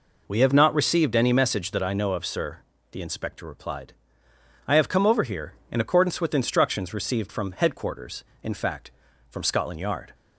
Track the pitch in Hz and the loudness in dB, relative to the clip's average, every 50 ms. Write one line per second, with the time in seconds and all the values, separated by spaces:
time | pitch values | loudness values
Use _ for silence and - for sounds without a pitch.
0 | _ _ _ _ _ _ 101 110 127 131 135 143 151 151 156 156 147 - - 175 | _ _ _ _ _ _ 2 4 4 6 8 6 6 6 4 0 0 2 2 2
1 | 160 123 104 113 120 123 123 131 131 117 - 104 87 - - 98 92 92 101 98 | 2 4 4 2 4 4 4 4 2 2 0 -4 -4 -2 -2 -2 0 0 0 0
2 | 104 98 95 87 87 - - 92 80 73 73 - _ _ _ _ _ _ - 101 | 0 0 -2 -2 -4 -6 -6 -4 -6 -6 -8 -12 _ _ _ _ _ _ -10 -10
3 | 87 80 - - - 78 - - 82 80 73 _ - 85 73 71 65 - - _ | -8 -8 -8 -8 -8 -8 -8 -10 -14 -14 -14 _ -8 -8 -8 -8 -10 -14 -20 _
4 | _ _ _ _ _ _ _ _ _ _ _ _ _ - 143 156 147 - - 185 | _ _ _ _ _ _ _ _ _ _ _ _ _ 2 2 2 4 4 2 2
5 | 196 208 226 262 156 110 98 82 73 - - - _ _ - 120 110 - - 180 | 4 4 4 2 0 -2 -4 -6 -6 -10 -12 -20 _ _ -2 -2 -2 4 4 4
6 | 180 180 - - 175 156 - 139 120 - - 175 151 - - 110 92 87 - 104 | 4 4 0 -2 -4 0 0 0 -2 0 2 0 0 2 0 -6 -6 -4 -6 -6
7 | - - 127 113 101 - - - 101 98 92 - 170 165 - - - 92 - - | -4 -2 -2 -2 -2 -4 -6 -6 -6 -6 -2 0 0 0 0 -2 -6 -6 -6 -6
8 | 62 62 - - - _ _ _ - 113 104 - - 95 76 69 _ - _ _ | -12 -14 -14 -16 -16 _ _ _ -6 -6 -6 -2 -4 -4 -4 -6 _ -20 _ _
9 | _ _ _ _ _ _ - 95 85 - - 104 78 73 87 80 90 104 92 67 | _ _ _ _ _ _ -10 -6 -6 -2 -2 -2 -4 -4 -6 -6 -4 -4 -4 -4
10 | - - - _ _ _ _ | -8 -14 -20 _ _ _ _